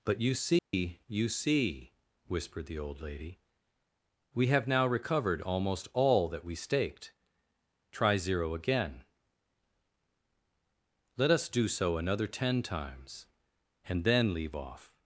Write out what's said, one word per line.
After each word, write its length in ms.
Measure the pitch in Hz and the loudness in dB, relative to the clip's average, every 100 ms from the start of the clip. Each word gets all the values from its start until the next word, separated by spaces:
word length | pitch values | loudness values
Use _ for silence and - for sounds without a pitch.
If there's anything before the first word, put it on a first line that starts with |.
"But 160 | - 101 | 0 0
you 140 | 120 | 0
see, 640 | 127 - 170 _ 95 90 87 _ | 0 0 0 _ -2 -2 -6 _
you 220 | 104 113 | -2 -2
see," 600 | - 147 151 113 67 62 _ _ _ | -2 0 2 0 -4 -14 _ _ _
whispered 400 | _ 87 - - | _ -6 -4 -10
the 140 | - 78 | -8 -8
old 220 | 73 73 | -8 -8
lady. 360 | 78 73 80 90 _ _ _ _ _ _ _ _ _ | -10 -10 -12 -14 _ _ _ _ _ _ _ _ _
"We 140 | 120 127 | 0 2
have 200 | 139 120 | 2 2
now 200 | 131 131 | 2 2
recovered 540 | 120 - 156 107 82 | 0 0 0 0 -2
almost 460 | 92 92 98 95 - | 0 0 0 -2 -4
all 340 | 127 135 113 85 | 0 4 4 2
that 140 | 80 | -4
we 120 | 85 | -8
staked. 580 | 82 - 139 98 - - _ _ _ _ _ _ _ _ | -10 -2 -2 -2 -6 -20 _ _ _ _ _ _ _ _
Try 260 | - 110 101 | 2 4 4
zero 380 | 87 90 82 | 2 0 0
again. 480 | 82 - 131 85 64 - _ _ _ _ _ _ _ _ _ _ _ _ _ _ _ _ _ _ _ _ - | -2 0 0 -2 -8 -18 _ _ _ _ _ _ _ _ _ _ _ _ _ _ _ _ _ _ _ _ 0
Let 140 | 143 | 4
us 180 | - - | 4 4
do 180 | 123 110 | 2 2
so 300 | - 90 82 | 2 2 2
another 300 | 85 104 107 | 0 0 -2
ten 360 | - 127 127 | -2 0 0
times, 640 | - 82 71 65 65 - - _ _ _ _ _ | -2 -4 -6 -10 -16 -18 -20 _ _ _ _ _
and 180 | - 90 | -6 0
then 300 | 87 120 113 | 4 4 4
leave 220 | 85 78 | 0 -4
off." 400 | 73 65 65 - _ | -8 -10 -14 -20 _